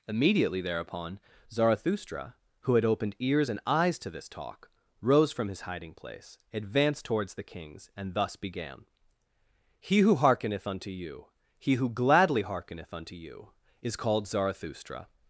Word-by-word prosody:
Immediately 110 - +2
thereupon, 85 +1 -6 0.3
Zarathustra, 120 - 0 0.3
who 130 -3 +1
had 115 0 +5
opened 110 -2 0
ears 140 +1 +2
and 105 -3 -5
eyes 170 +1 +2
to - - -9
this - - -13
talk, - - -13 0.3
rose 145 +7 +5
from 120 -9 -4
his 95 -2 -10
hiding 85 -3 -9
place, - - -16 0.2
advanced 140 +8 0
towards 105 -4 -2
the 100 - -9
kings, 80 -6 -16
and 95 -2 -9
thus 100 -1 -1
began: 85 -8 -10 0.9
"He 200 +2 +3
who 205 0 +7
hearkeneth 105 -5 +2
unto 95 0 -7
you, 90 -2 -11 0.3
he 135 - +1
who 130 0 0
gladly 125 - +5
hearkeneth 90 -5 -10
unto 85 +1 -11
you, 85 -1 -16 0.3
is 120 -3 -5
called 110 -3 -1
Zarathustra. 95 -1 -5
105 Hz, 150 wpm, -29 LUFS, 95-130 Hz, 0.9 s, who